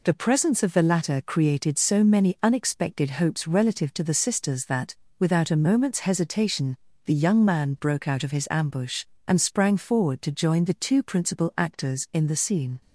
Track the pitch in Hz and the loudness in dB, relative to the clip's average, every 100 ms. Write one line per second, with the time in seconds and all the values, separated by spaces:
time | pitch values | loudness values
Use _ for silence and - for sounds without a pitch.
0 | - 160 - 269 339 247 190 180 165 170 | -2 -2 0 2 2 0 0 2 4 2
1 | 160 139 - 170 151 143 156 143 - 202 | 0 -4 -2 0 2 2 -2 -2 0 4
2 | 214 208 190 - 220 254 - - 170 - | 4 4 2 2 0 0 -4 -4 -6 -2
3 | 143 135 170 - 160 185 226 - 147 - | -4 0 -2 -2 -2 2 2 0 -6 -4
4 | 160 151 - - - 131 - 131 165 - | -2 -2 -2 -4 -4 -6 -4 -4 -4 -12
5 | - _ 180 175 160 156 156 226 269 - | -20 _ 0 2 2 2 4 2 0 -2
6 | 190 185 165 - 214 - 135 131 - - | -2 -2 -2 0 -2 -2 -4 -6 -14 -12
7 | - 151 165 220 208 165 139 139 147 143 | -2 2 4 4 4 2 0 -2 -2 -2
8 | 151 135 139 147 - 156 151 131 123 - | -2 -4 -2 -4 -2 -2 -2 -4 -6 -8
9 | - - - 185 - - 196 196 - 233 | -12 -14 0 0 0 2 2 2 0 0
10 | 170 131 - 143 160 165 175 180 - 269 | 0 -2 -6 -2 0 2 0 -2 0 0
11 | - 180 170 - 165 - 170 - 135 131 | 0 -2 -2 -2 -2 -2 -4 -4 -6 -6
12 | - 160 151 156 - 190 127 127 _ | -4 -2 0 -2 -2 -2 -2 -8 _